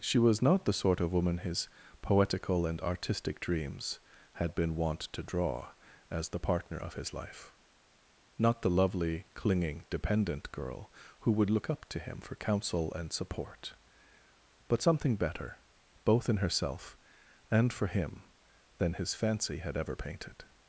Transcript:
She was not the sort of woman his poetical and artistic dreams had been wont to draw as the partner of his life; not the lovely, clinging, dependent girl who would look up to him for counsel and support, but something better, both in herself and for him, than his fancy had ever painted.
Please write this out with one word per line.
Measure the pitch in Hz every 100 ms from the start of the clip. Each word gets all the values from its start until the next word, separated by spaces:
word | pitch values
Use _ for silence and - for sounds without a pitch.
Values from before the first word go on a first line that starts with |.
She | - 120
was | 117 104
not | 127 190
the | -
sort | - 95 85
of | 85
woman | 90 87 85
his | 87 85 - - - -
poetical | - 101 98 95 - 90
and | 82 85
artistic | - 90 - 104 - 80
dreams | - 85 71 - - - _ - - -
had | 85 85
been | 82 80
wont | 82 78 -
to | -
draw | 80 90 85 62 - - - - _
as | 85 80
the | 90
partner | - 87 - 80
of | 87
his | - -
life; | - - - - _ _ _ _ _ _ _ _ -
not | 113 117
the | 98
lovely, | 90 95 98 82 82 -
clinging, | - 104 92 82 80 -
dependent | 82 - 107 92 73 -
girl | - 65 60 - - - -
who | -
would | 107 101
look | 107 -
up | 147 -
to | -
him | - -
for | - -
counsel | - 104 - 87 80
and | 85 82
support, | - 90 - 73 - - - _ _ - - _ _ _ _ _
but | 117
something | 170 160 139 104
better, | 80 - 62 - _ _ _ _ -
both | 117 120
in | 107
herself | 95 - 76 71 - - _ - - - _
and | 110 123
for | - 98
him, | 104 80 - - _ _ _ _ _
than | 87
his | 87 85
fancy | - 110 107 - 78
had | 82 80
ever | 76 67
painted. | - 87 - - - _